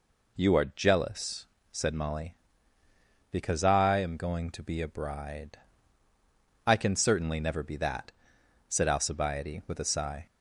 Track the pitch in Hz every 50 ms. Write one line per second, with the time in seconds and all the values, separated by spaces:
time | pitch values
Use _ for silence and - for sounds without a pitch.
0 | _ _ _ _ _ _ _ - 90 98 87 76 73 67 - - - 98 98 87
1 | - - - - - - - - - _ _ _ _ _ - - - 78 76 78
2 | 76 73 76 78 80 85 - _ _ _ _ _ _ _ _ _ _ _ _ _
3 | _ _ _ _ _ _ - 90 - - 87 78 92 95 98 98 98 98 98 98
4 | 95 85 82 80 - 90 87 85 85 85 - - 85 - 85 82 80 76 _ 80
5 | 76 73 71 73 73 73 73 76 73 73 - - _ _ _ _ _ _ _ _
6 | _ _ _ _ _ _ _ _ _ _ _ _ _ 117 113 - - 104 95 -
7 | - 123 110 87 82 80 80 80 76 80 78 80 76 - 76 71 78 73 65 -
8 | - - _ _ _ _ _ _ _ _ _ _ _ _ - - 87 76 73 71
9 | - - 78 76 76 73 71 71 73 78 76 - - - 85 - 73 - - 78
10 | 73 71 71 71 78 _ _ _